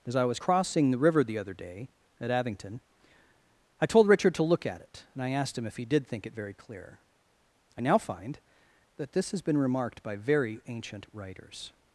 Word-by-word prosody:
As 120 - -6
I 125 -1 +3
was 120 -1 -1
crossing 180 -5 +2
the 125 - +1
river 155 0 +5
the 110 -2 -6
other 100 -2 -8
day, 95 +10 -14 0.3
at 120 - -6
Avington, 120 -3 -4 1.0
I 160 - +3
told 225 +4 +7
Richard 195 -3 +6
to - - +1
look 165 +1 +2
at - - -6
it, - - -20
and 130 - -9
I 130 - -3
asked 135 -3 -3
him 120 - -5
if 110 - -11
he 120 - -7
did 145 +1 +1
think 115 -3 -9
it 110 - -12
very 105 -3 -10
clear. - - -18 0.8
I - - -9
now - - +4
find - - -10 0.6
that - - -9
this 185 +1 -2
has 200 -5 -4
been 155 -2 +1
remarked 130 -5 -1
by 105 -2 -8
very 115 0 0
ancient 115 -4 -11
writers. 95 -3 -14
125 Hz, 205 wpm, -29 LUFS, 110-150 Hz, 1.0 s, told